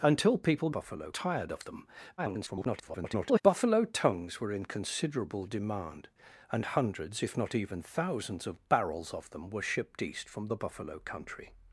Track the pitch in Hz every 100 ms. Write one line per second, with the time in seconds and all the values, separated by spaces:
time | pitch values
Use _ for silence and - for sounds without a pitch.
0 | 151 151 202 247 - 151 160 139 - 78
1 | 76 - 185 156 82 80 - - - -
2 | - - 175 101 - 92 117 104 - -
3 | 85 107 - 247 202 180 240 220 233 -
4 | 143 90 85 - 107 101 98 104 95 -
5 | 160 139 101 101 92 107 104 104 85 76
6 | - _ - - - 117 - - 120 90
7 | 80 110 113 - 104 120 98 90 - -
8 | 180 127 - 92 - 85 _ 127 92 80
9 | 82 85 - 78 87 104 - - 113 -
10 | 87 - - - 107 110 95 - 78 78
11 | - 85 - - - - -